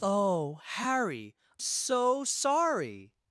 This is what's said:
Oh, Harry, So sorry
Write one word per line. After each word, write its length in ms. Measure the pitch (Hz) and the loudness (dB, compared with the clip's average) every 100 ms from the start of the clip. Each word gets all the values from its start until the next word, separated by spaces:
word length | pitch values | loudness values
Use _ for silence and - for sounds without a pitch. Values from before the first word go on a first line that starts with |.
Oh, 560 | 196 202 196 175 147 156 | 2 2 2 0 -2 -8
Harry, 720 | - - 247 262 214 123 104 _ _ - | -10 -4 -2 0 0 -4 -10 _ _ -8
So 640 | - - - 247 247 269 | -4 -2 0 2 4 2
sorry 920 | 269 - 277 294 339 254 127 101 98 _ _ | 0 0 2 2 2 0 -4 -10 -18 _ _